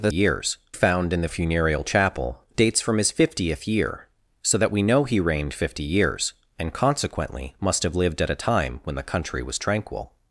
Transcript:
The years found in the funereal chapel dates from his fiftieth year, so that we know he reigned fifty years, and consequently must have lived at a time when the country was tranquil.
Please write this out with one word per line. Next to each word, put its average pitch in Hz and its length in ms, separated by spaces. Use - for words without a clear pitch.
The 107 80
years 92 500
found 90 420
in 87 80
the 85 80
funereal 82 540
chapel 82 560
dates 113 240
from 113 160
his 104 140
fiftieth 90 560
year, 104 400
so - 160
that 98 140
we 104 100
know 123 240
he 123 140
reigned 76 340
fifty - 300
years, 76 500
and 82 160
consequently 85 880
must 95 220
have 85 120
lived 87 280
at 78 80
a 82 40
time 73 500
when 73 100
the 69 80
country 78 400
was - 160
tranquil. - 540